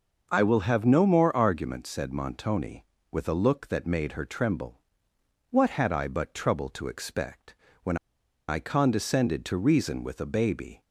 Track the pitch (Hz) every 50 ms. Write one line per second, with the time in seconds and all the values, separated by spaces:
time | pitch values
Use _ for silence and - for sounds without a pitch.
0 | _ _ _ _ _ _ 87 98 104 104 117 113 87 117 123 107 104 123 131 160
1 | 196 202 175 165 165 165 - 123 113 107 87 76 71 64 64 62 - - - -
2 | 71 67 65 71 69 67 60 - - 110 107 92 65 55 57 62 _ _ _ _
3 | _ _ - 80 - - 82 87 98 123 143 - - - 90 80 - 85 87 82
4 | 76 73 - 80 73 - - - 123 113 92 71 65 62 - _ _ _ _ _
5 | _ _ _ _ _ _ _ _ _ _ - 262 262 - - - 131 98 82 71
6 | 69 71 65 78 78 _ _ - - 127 101 71 69 67 _ - - 64 - -
7 | - - _ - 73 62 - _ _ - - _ _ _ _ _ _ 92 87 85
8 | _ _ _ _ _ _ _ _ _ - 76 80 - - - 143 143 131 107 104
9 | - - - 135 123 95 78 67 62 - 98 90 98 143 165 85 80 - 67 64
10 | 60 64 69 - 80 71 71 107 117 110 85 64 60 62 - _ _ _